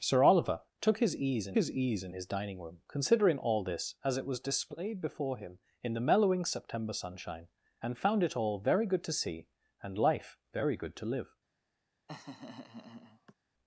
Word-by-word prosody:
Sir - - +5
Oliver - - +6 0.2
took 220 -1 +4
his 220 -7 +2
ease 130 -7 -1
in 95 - -2
his - - +2
ease 125 -7 -1
in 90 -1 -10
his 90 -1 -7
dining 100 -1 -5
room 85 0 -12
considering 175 - +4
all 110 -5 0
this 90 -3 -4
as 135 -1 +1
it 135 - -4
was 130 -3 -3
displayed 180 - -2
before 140 -5 -3
him 90 0 -13 0.2
in 120 -1 -2
the 115 - -3
mellowing 185 - +4
September 110 -9 -3
sunshine, 90 -2 -7 0.4
and 120 +1 -4
found 200 0 +3
it 165 - 0
all 105 -4 -1
very 210 - +3
good 185 -2 0
to 160 - -4
see, 80 - -2 0.3
and 100 +1 -8
life - - +2
very - - 0
good - - -9
to - - -10
live. - - -4
125 Hz, 175 wpm, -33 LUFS, -, 0.4 s, Oliver